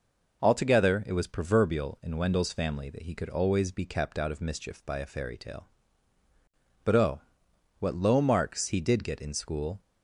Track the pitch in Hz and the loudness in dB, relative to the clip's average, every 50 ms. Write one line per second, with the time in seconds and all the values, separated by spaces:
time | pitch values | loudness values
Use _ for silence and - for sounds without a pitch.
0 | _ _ _ _ _ _ _ _ - 104 123 - 143 127 127 113 95 95 92 104 | _ _ _ _ _ _ _ _ 4 4 4 4 4 4 4 6 6 4 2 2
1 | - - 92 87 85 - - - 82 82 107 113 107 82 80 76 71 69 - _ | 0 -2 -2 -2 -2 -4 -6 -6 -2 2 4 4 4 4 0 -4 -4 -6 -10 _
2 | - 85 80 80 87 92 90 90 90 - - - 82 78 73 71 71 69 - - | -8 -6 -4 0 0 2 2 2 0 0 -2 -4 -4 -4 -4 -6 -8 -10 -12 -12
3 | 82 87 82 - - - - 80 92 95 98 98 98 90 - - 90 - - 90 | -12 -10 -8 -8 -8 -4 -2 0 2 2 2 2 0 0 -2 -6 -8 -4 -2 -4
4 | 78 - - - 76 76 76 - 82 78 73 - - - - - _ - 71 69 | -4 -2 -2 -4 -4 -4 -4 -4 -4 -6 -6 -6 -10 -12 -14 -12 _ -8 -6 -6
5 | 69 - - 73 67 62 60 - - - - - - _ _ _ _ _ _ _ | -6 -8 -8 -8 -8 -8 -10 -12 -12 -14 -14 -14 -16 _ _ _ _ _ _ _
6 | _ _ _ _ _ _ _ _ _ _ _ _ _ _ _ _ _ 110 104 117 | _ _ _ _ _ _ _ _ _ _ _ _ _ _ _ _ _ 4 4 4
7 | 110 80 69 71 _ _ _ _ _ _ _ _ _ _ _ _ 104 92 - 87 | 4 2 0 -6 _ _ _ _ _ _ _ _ _ _ _ _ -4 -2 -2 2
8 | 92 104 120 139 143 139 117 92 78 - - - - - - 95 80 117 120 110 | 2 4 4 4 4 4 4 2 2 0 -4 -8 -6 -2 -2 -2 2 2 0 0
9 | - 82 71 - 71 73 71 - - - 80 76 73 78 92 98 _ _ _ _ | 0 -6 -8 -8 -8 -8 -8 -8 -6 -6 -4 -4 -4 -4 -6 -8 _ _ _ _